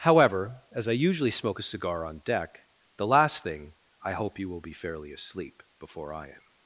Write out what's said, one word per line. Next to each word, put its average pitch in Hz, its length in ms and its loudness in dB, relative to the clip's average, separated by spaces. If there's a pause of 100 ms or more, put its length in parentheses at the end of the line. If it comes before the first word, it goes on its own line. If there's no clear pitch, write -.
However, 123 680 6
as 113 160 -4
I 113 60 2
usually 151 360 2
smoke 107 300 -2
a - 20 -6
cigar 87 440 -4
on 78 200 -10
deck, 98 400 -4 (320)
the 101 80 -2
last 143 380 4
thing, 76 320 -8 (260)
I 95 120 -4
hope 98 260 -4
you 95 100 -6
will 87 100 -8
be 80 140 -12
fairly 78 380 -10
asleep 71 500 -8 (180)
before 78 320 -12
I 76 180 -10
am. - 220 -20 (140)